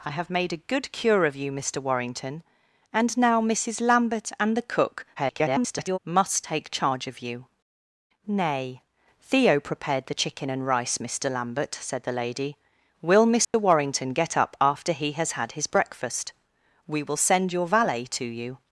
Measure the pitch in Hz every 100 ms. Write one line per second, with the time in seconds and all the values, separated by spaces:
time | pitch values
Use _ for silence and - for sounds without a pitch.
0 | 151 147 170 180 180 165 - 269 269 -
1 | 226 208 160 139 139 139 - 147 135 127
2 | 123 123 135 151 _ _ _ _ _ 220
3 | 233 247 240 226 220 214 - 220 240 240
4 | 233 226 - - 214 226 - - 135 -
5 | - - 135 - 127 139 247 - - 185
6 | 160 180 196 - - 156 - - 147 131
7 | 135 123 120 120 127 _ _ _ _ _
8 | _ _ - 202 170 135 131 127 _ _
9 | _ _ - 262 233 147 - 156 - 135
10 | - - 156 - 139 131 131 127 120 -
11 | 113 - 139 127 120 120 151 - - 127
12 | - 123 120 127 143 - _ _ _ _
13 | 160 202 233 233 - 226 208 160 143 135
14 | 131 131 165 147 - - 139 143 - 139
15 | 147 143 160 - 117 151 147 196 - -
16 | 123 - - _ _ _ _ _ - 151
17 | 143 147 - 185 185 175 170 214 226 120
18 | 123 - 123 117 120 131 _